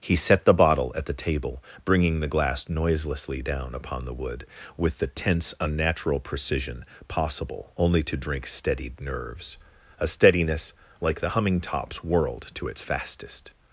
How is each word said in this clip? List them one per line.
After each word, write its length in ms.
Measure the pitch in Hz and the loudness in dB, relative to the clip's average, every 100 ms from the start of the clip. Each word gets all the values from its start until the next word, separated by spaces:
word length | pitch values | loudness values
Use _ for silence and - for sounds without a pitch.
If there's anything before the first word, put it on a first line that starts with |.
He 140 | - | 2
set 300 | 87 - 98 | 2 6 6
the 80 | - | 6
bottle 380 | 87 80 73 64 | 6 6 4 0
at 100 | - | -4
the 80 | 71 | -4
table, 500 | 71 - 76 64 64 - - | -4 -2 -2 -4 -10 -16 -10
bringing 340 | - 92 85 80 | 2 4 4 0
the 80 | 76 | 0
glass 400 | 76 69 64 - | 0 0 -2 -2
noiselessly 760 | 80 82 76 76 69 - 67 | 0 2 0 -2 -4 -6 -6
down 340 | 65 69 64 | -4 -4 -6
upon 300 | 62 - 64 | -10 -8 -8
the 80 | 62 | -8
wood, 320 | 62 64 62 - - - | -6 -8 -8 -14 -18 -18
with 240 | - 82 - | 0 0 0
the 80 | 78 | -4
tense, 460 | - - 85 - - | -2 0 2 0 -2
unnatural 600 | 76 76 80 80 80 71 | -2 0 0 0 -2 -2
precision 640 | - 69 - 69 64 62 - - - | -2 -2 0 0 -4 -8 -14 -20 -6
possible 640 | - 78 - 69 64 - - | -2 0 0 -4 -8 -12 0
only 260 | 87 85 | 4 4
to 140 | 76 67 | 2 -4
drink 300 | 69 67 - | -4 -4 -2
steadied 520 | - - 67 62 60 | -2 -2 -2 -6 -8
nerves 580 | 69 64 58 85 - - - - - - | -8 -6 -8 -8 -8 -10 -16 -20 -20 -2
a 60 | 85 | 0
steadiness 680 | - 101 87 80 76 - - - - | 8 6 8 0 0 -2 -6 -20 -4
like 200 | 82 78 | -2 -2
the 100 | 87 | -2
humming 300 | 113 101 90 | 0 2 0
top's 440 | - 69 - - | 0 -4 -4 -8
whirled 460 | 82 85 69 60 - | 0 2 2 -4 -12
to 140 | - 65 | -8 -6
its 120 | - | -6
fastest. 680 | - - - - - - - _ _ | -4 -4 -4 -8 -10 -14 -16 _ _